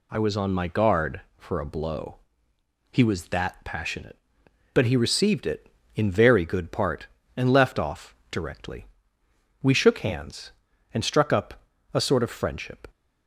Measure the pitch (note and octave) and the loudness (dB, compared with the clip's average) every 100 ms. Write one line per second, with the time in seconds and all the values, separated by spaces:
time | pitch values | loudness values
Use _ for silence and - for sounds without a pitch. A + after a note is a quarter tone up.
0 | _ G#2+ G#2+ G#2 G2 F#2 F2 G#2+ A2 F2 | _ -2 0 0 -2 -2 -2 2 2 2
1 | D2+ C2 - _ - F2 C#2+ D#2 D#2 D#2 | 0 -8 -18 _ -8 -6 -6 -6 -6 -6
2 | - - _ _ _ _ _ _ _ - | -10 -16 _ _ _ _ _ _ _ 2
3 | A2+ F#2+ - F2+ F#2 - - D#2+ - - | 2 2 -4 -4 -4 -8 -12 -10 -8 -10
4 | G#1+ - _ _ _ _ _ C#3+ A#2+ C3 | -14 -20 _ _ _ _ _ 0 2 2
5 | A#2 - G3+ F3+ - - _ _ _ - | 2 2 2 0 -4 -8 _ _ _ -4
6 | G#2+ F2+ A#2+ A2 E2 F#2 E2+ - F#2+ C#2+ | -2 6 6 6 2 -4 -4 -2 -2 -2
7 | - _ _ - B2+ C3+ C3 - D#2 D2+ | -12 _ _ -2 4 4 4 0 -4 -8
8 | - _ _ - D2+ C#2 - B1 - _ | -16 _ _ -8 -8 -10 -14 -14 -16 _
9 | _ _ _ _ _ _ C3+ C3 A3+ A3+ | _ _ _ _ _ _ 0 4 4 2
10 | G#2 D2+ C#2 - - _ _ _ _ A#2+ | -8 -8 -12 -16 -20 _ _ _ _ -4
11 | - D3+ D3 A2+ - - _ _ _ C3+ | 0 0 2 0 -2 -20 _ _ _ -4
12 | - C3 A#2 - F2 D2 - - - _ | 0 0 0 -4 -6 -6 -14 -18 -20 _
13 | _ _ | _ _